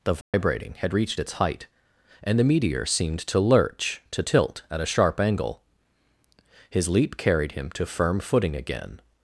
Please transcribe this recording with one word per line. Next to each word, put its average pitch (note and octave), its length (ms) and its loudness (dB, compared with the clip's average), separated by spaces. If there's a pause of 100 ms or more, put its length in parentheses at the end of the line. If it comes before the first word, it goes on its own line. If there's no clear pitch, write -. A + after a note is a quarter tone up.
The F2+ 100 0
vibrating E2+ 640 -2
had F#2 180 -2
reached G#2+ 280 0
its - 140 -6
height, - 340 -2 (560)
and A2 160 2
the A#2+ 60 6
meteor F#2 400 2
seemed E2 360 -2
to - 180 0
lurch, G#2 720 2
to F#2+ 120 -4
tilt - 500 0
at D#2+ 100 -4
a E2 60 -2
sharp F#2 340 2
angle. F2+ 400 -2 (1080)
His F2 200 0
leap A#2 280 2
carried D#2 360 0
him C#2+ 180 -8
to E2+ 160 -6
firm F2 320 0
footing F#2+ 380 0
again. G1+ 440 -10 (220)